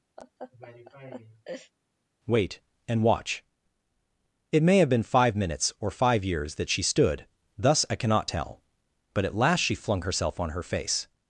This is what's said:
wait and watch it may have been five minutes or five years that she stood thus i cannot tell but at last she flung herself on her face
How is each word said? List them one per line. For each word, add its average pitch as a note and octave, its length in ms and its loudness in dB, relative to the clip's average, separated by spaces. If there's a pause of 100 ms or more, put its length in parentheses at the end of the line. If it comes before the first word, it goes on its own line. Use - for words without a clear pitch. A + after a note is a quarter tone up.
(2250)
wait A2 340 0 (260)
and A2+ 160 0
watch - 400 0 (1080)
it D#3 100 4
may F#3 160 6
have D#3+ 100 4
been A#2+ 140 4
five B2 320 2
minutes F2+ 460 -2
or G#2 100 -2
five B2 320 0
years D#2 320 -4
that F2+ 140 -4
she - 140 -2
stood F#2 440 2 (320)
thus C3+ 320 2
i A2+ 60 -2
cannot G#2+ 320 0
tell - 360 -6 (500)
but G2 120 0
at F2+ 100 -4
last C3+ 260 2
she - 140 -2
flung G2 280 -2
herself F2 360 -4
on E2 120 -4
her D#2+ 120 -6
face - 460 -4 (220)